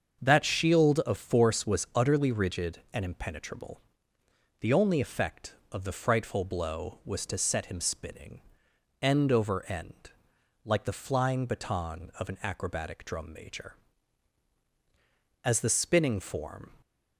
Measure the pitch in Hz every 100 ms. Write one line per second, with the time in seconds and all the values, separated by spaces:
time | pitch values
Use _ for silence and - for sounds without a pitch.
0 | _ _ 127 147 - - 165 165 156 147
1 | 123 101 - 120 113 - - 95 - 120
2 | 127 147 139 110 92 - 85 - _ 117
3 | 92 - - 76 - - - - _ _
4 | _ _ _ _ _ _ 107 147 208 165
5 | - - 85 - - - _ 104 95 -
6 | - 113 - 104 95 90 80 80 87 -
7 | - 98 - 98 - 113 - 90 - -
8 | - - - - - _ _ _ _ _
9 | 135 143 143 117 104 95 - 87 - -
10 | - _ _ _ _ _ 110 107 - -
11 | - 131 131 131 127 113 - 95 82 80
12 | 87 - 95 98 104 92 87 82 80 -
13 | - 80 82 78 - - - - _ _
14 | _ _ _ _ _ _ _ _ _ _
15 | _ _ _ _ 127 117 117 - - 175
16 | 147 101 - - 78 - - - _ _
17 | _